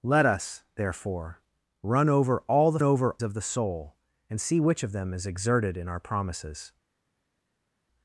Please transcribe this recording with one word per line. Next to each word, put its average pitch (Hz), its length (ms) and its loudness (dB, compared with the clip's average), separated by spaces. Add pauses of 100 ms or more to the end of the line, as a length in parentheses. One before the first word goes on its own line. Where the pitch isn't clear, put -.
Let 143 220 4
us, - 380 -2 (120)
therefore, 90 680 -6 (400)
run 131 260 2
over 135 380 4
all 151 240 4
the 156 100 -2
over 135 400 4
of 107 120 -4
the 107 80 -4
soul, 87 520 -4 (340)
and 107 120 -6
see 165 200 0
which 156 220 2
of 110 80 -4
them 92 240 -4
is 90 140 -6
exerted 98 500 0
in 90 100 -6
our 87 120 -6
promises. 90 720 -6 (1300)